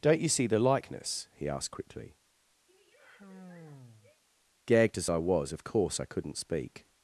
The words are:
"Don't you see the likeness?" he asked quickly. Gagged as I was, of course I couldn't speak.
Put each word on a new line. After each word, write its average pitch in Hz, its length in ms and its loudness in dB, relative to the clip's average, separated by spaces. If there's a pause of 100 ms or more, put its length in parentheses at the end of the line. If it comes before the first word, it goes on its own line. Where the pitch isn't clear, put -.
"Don't 151 180 4
you 127 100 -2
see 127 180 2
the 107 100 2
likeness?" - 760 -2
he 73 120 -6
asked 69 220 -6
quickly. - 480 -14 (2500)
Gagged 113 320 6
as 90 120 -4
I 85 100 2
was, 82 360 2
of 80 100 -12
course 92 360 0
I 67 60 -6
couldn't 82 320 -8
speak. - 500 -8 (160)